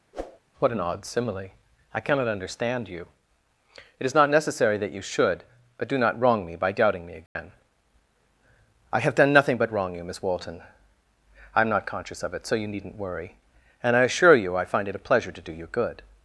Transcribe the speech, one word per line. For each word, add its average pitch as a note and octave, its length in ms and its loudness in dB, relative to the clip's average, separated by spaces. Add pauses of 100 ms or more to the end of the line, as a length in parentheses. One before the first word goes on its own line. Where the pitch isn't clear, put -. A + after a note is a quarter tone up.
(600)
"What C3 120 2
an A2 80 -4
odd F2 240 -4
simile! G2 460 -6 (440)
I C#3+ 60 -4
cannot C3+ 300 0
understand A2 580 -6
you." E2+ 220 -12 (880)
"It C3 60 -6
is B2 80 -2
not D3 160 6
necessary C#3 480 2
that G2 160 -4
you F#2+ 80 -8
should, F#2+ 420 0 (320)
but A#2 140 -8
do C#3 80 -2
not A#2 200 2
wrong A#2 280 2
me E2+ 100 -12
by F#2+ 160 -2
doubting G2 340 0
me E2+ 100 -16
again." E2+ 360 -16 (1400)
"I A2 100 -2
have C3 160 0
done C#3+ 180 4
nothing C3+ 240 4
but A2+ 120 0
wrong F#2+ 260 -4
you, F2 100 -10
Miss F2 160 -10
Walton." F2+ 420 -6 (920)
"I'm A2+ 140 2
not G2+ 180 0
conscious - 380 -10
of E2+ 100 -6
it, E2+ 120 -10
so B2 100 -2
you G#2+ 140 -6
needn't F#2+ 260 -10
worry, F2+ 400 -10 (480)
and A#2+ 140 4
I B2+ 60 6
assure D#3+ 300 6
you F#2 220 6
I F2+ 80 0
find G2+ 240 -2
it G2 80 -6
a - 140 -14
pleasure F#2+ 240 2
to F2+ 80 -14
do F2 100 -12
you D#2+ 160 -12
good." G2 360 -4 (200)